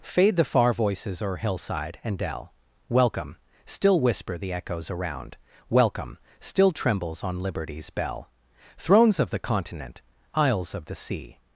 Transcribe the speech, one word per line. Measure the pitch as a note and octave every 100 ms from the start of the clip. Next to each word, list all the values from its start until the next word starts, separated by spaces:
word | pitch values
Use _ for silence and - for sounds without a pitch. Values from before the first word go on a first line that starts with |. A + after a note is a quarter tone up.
Fade | - - G3
the | F3
far | D3 C3+ A#2+
voices | A#2 G#2+ G2 G#2+ F2+
o'er | G2+
hillside | F2+ G#2+ F#2 - E2+ D#2 -
and | A#2 F#2+
dell; | F2+ A#1+ - _ _ _ _
Welcome! | A#2+ B2 - D2+ - _ _ -
still | - G3 F3+
whisper | B2 G#2 -
the | F2 F#2+
echoes | F2+ - E2+ E2
around; | F2+ F2 C2+ A1+ - _ - _
Welcome! | A#2+ A2+ - C2 - _ _
still | - - G3
trembles | D#3+ C3 G2+ E2+ D#2+
on | F#2+ F2+
Liberty's | F#2+ E2 D2+ D2+ -
bell! | - D2+ A#1 - _ _ _ - -
Thrones | - G#3 A#3 G3
of | A2+
the | G#2
continent! | - G#2+ - E2 B1+ - _ _ _
isles | - C#3+ G2+ F2+
of | F2+
the | D#2
sea! | F#2+ - F2 A#1+ - _